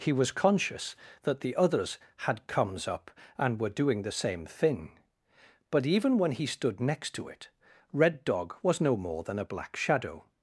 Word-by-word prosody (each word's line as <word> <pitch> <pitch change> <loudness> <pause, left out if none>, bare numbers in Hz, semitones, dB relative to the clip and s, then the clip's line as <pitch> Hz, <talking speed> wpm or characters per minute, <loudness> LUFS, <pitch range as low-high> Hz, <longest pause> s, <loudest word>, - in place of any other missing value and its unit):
He 155 - +2
was 130 -2 +3
conscious 195 -1 +2 0.3
that 135 -2 -1
the 125 -1 -3
others 180 -3 +2 0.3
had - - -2
comes - - -1
up - - -6 0.3
and 120 -4 0
were 110 - +1
doing 130 0 +1
the 105 +1 -5
same 85 -4 -3
thing, 100 - -1 0.7
but 145 -3 +3
even 220 - +4
when 175 -6 +3
he 145 +2 -3
stood 120 - -1
next 145 +5 -1
to - - -8
it - - -15 0.4
Red 160 -1 +4
Dog 90 -1 -1
was 175 -3 +3
no 135 -6 +4
more 85 -4 -5
than 95 +4 -6
a 100 - -3
black - - -9
shadow. - - 0
135 Hz, 185 wpm, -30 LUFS, 105-160 Hz, 0.7 s, even